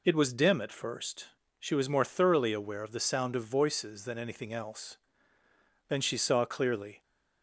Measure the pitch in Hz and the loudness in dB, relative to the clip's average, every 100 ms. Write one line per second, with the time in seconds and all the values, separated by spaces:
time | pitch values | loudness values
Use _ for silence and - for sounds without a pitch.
0 | - 156 139 120 165 160 104 - 117 120 | 2 2 0 4 4 4 -2 -8 -10 -8
1 | - - - _ _ _ - 151 131 143 | -10 -12 -18 _ _ _ -2 0 2 2
2 | 123 - 185 165 117 107 101 104 107 113 | 2 4 6 6 4 0 -4 -6 -6 -4
3 | - 135 127 123 107 135 151 147 107 104 | -2 0 0 -2 0 2 2 0 -8 -10
4 | 104 117 117 - 107 117 107 110 - - | -8 -8 -8 -8 -8 -8 -8 -12 -16 -20
5 | _ _ _ _ _ _ _ _ _ 143 | _ _ _ _ _ _ _ _ _ -2
6 | 131 123 - 127 120 - 127 113 104 104 | -2 -2 2 2 2 0 0 0 -6 -16
7 | _ _ _ _ | _ _ _ _